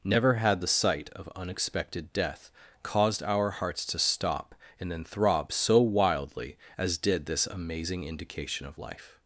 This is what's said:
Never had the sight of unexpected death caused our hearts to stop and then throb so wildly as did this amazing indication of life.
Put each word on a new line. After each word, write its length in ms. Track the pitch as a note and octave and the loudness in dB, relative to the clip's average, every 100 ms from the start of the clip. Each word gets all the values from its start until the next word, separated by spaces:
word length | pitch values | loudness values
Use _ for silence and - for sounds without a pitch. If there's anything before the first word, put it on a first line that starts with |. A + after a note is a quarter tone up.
Never 320 | G2 G2+ B2+ | 4 4 4
had 260 | A#2 A2 F#2 | 4 2 2
the 80 | F2+ | 0
sight 420 | - G2+ D#2 - | 2 2 0 -6
of 180 | - F#2 - | -14 -12 -10
unexpected 760 | F2+ - - F#2 - F2 D2+ | -8 -6 -4 -4 -4 -8 -4
death 360 | - D#2+ - - - - _ | -2 -2 -6 -20 -20 -20 _
caused 400 | - G#2 G#2+ G#2+ | -2 2 2 2
our 280 | - G2+ G2+ | -2 0 0
hearts 340 | - F2+ - - | -2 -4 -4 -6
to 120 | - | -2
stop 560 | - - F2+ C#2+ - - - _ | -2 0 -2 -4 -8 -20 -20 _
and 100 | F#2 | -6
then 140 | E2 | -6
throb 480 | D#2 G2+ G#2 E2 C#2+ | -8 2 4 4 0
so 280 | - - A2+ | -4 6 6
wildly 760 | A#2 G#2 F#2+ D2+ C2+ - B1 - - - | 6 4 4 2 -4 -8 -10 -12 -16 -4
as 220 | F#2 E2+ | -4 0
did 280 | G2 F2 D2+ | 2 2 0
this 200 | D#2 - | -2 -2
amazing 560 | F#2 E2+ E2 E2+ F2+ | -4 -6 -4 -4 -4
indication 640 | D2+ D#2+ - - D2 - C#2 | -6 -8 -8 -8 -6 -6 -8
of 120 | D2+ | -12
life. 380 | - - - _ | -14 -14 -16 _